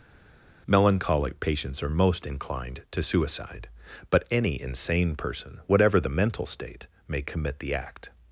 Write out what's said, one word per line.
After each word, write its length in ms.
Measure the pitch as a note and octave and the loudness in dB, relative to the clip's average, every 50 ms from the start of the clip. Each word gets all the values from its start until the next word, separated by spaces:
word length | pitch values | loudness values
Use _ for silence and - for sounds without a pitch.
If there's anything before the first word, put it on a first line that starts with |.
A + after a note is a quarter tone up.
| - - - - - - - - - - - - - | -20 -20 -20 -20 -20 -20 -20 -20 -20 -20 -20 -18 0
Melancholic 720 | - - G2 G2+ G#2 G2 F#2 - - D#2+ D2 C#2+ B1+ - - | 2 4 6 6 6 4 4 2 2 2 2 0 -2 -4 -2
patients 420 | - D#2+ D#2 D2 - C2+ C2+ - C#2+ | -2 -2 0 0 -2 -6 -6 -6 -4
are 80 | C#2+ | -2
most 340 | D#2 E2 F#2+ F#2 F2 - - | 2 4 4 4 4 2 -4
inclined 600 | D2+ C#2+ C#2 - - C#2+ C2 A#1+ B1 B1+ - - _ | -8 -8 -8 -8 -8 -8 -8 -6 -10 -12 -14 -14 _
to 140 | - F2+ | -4 -4
suicide, 680 | D#2+ - - F2+ D#2 C#2+ - - - - - - - - - - - - - - - _ | -2 2 2 2 2 2 -2 -4 -4 -10 -14 -14 -14 -16 -18 -20 -20 -20 -20 -20 -2 _
but 120 | - - - - | 2 2 2 2
any 300 | A#2+ A#2+ A2+ F#2 C#2+ - | 0 0 0 0 -2 -4
insane 560 | - B1+ C2 - - - E2+ F2 F2 E2 D2+ | -6 -4 -2 -2 0 0 2 2 2 0 0
person, 420 | - - - - - - - - - - | -4 -6 -6 -6 -8 -10 -12 -16 -16 0
whatever 320 | - G2 G2 G#2 G#2+ G2 F#2 | 2 4 6 6 6 6 4
the 100 | - C2+ | 2 2
mental 360 | C#2 E2 G2+ A#2+ - - - | 0 0 0 0 0 -4 -4
state, 420 | - - - C2+ A#1+ A#1+ - - _ _ _ _ - | -4 -4 -4 -6 -12 -12 -16 -20 _ _ _ _ -6
may 120 | D2+ C#2 | -6 -6
commit 380 | C#2 - - E2 D2+ C#2+ C#2+ - | -6 -6 -6 -4 -4 -4 -6 -6
the 160 | - C#2 C#2+ | -6 -6 -4
act. 380 | C2 C2 - - - - - _ _ _ _ | -6 -6 -10 -16 -18 -20 -20 _ _ _ _